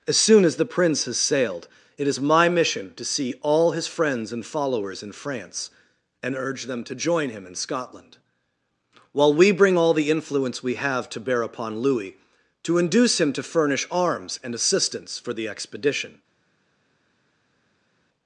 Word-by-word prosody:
As - - +3
soon 215 -3 +8
as 160 - +2
the 160 - 0
prince 170 -3 +1
has 120 -3 -4
sailed - - +1 0.3
it 140 - -4
is 135 -3 0
my 160 +5 +5
mission 165 - 0
to 120 - -11
see 135 -1 -2
all 155 +3 +4
his 165 0 -4
friends 130 -11 -2
and 115 -1 -7
followers 125 - -4
in 105 - -12
France, 125 -3 -8 0.5
and 125 +2 -4
urge 130 0 -5
them 120 -1 -7
to 130 - -10
join 155 +2 -1
him 105 -5 -13
in 90 - -18
Scotland; 90 - -8 0.9
while 145 +1 +5
we 180 +7 +7
bring 195 -1 +5
all 165 -1 +5
the 155 -1 0
influence 140 -6 -2
we 125 -1 -2
have 125 -1 -3
to - - -8
bear 120 0 -1
upon 110 0 -8
Louis, 130 -7 -1 0.5
to 170 +1 +1
induce 210 +4 +4
him 155 -4 +3
to 140 +1 -6
furnish 150 -5 0
arms 165 - -2
and 120 -2 -8
assistance 115 - 0
for 120 - -7
the 110 -1 -6
expedition." 100 - -4
140 Hz, 170 wpm, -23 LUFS, 120-165 Hz, 0.9 s, soon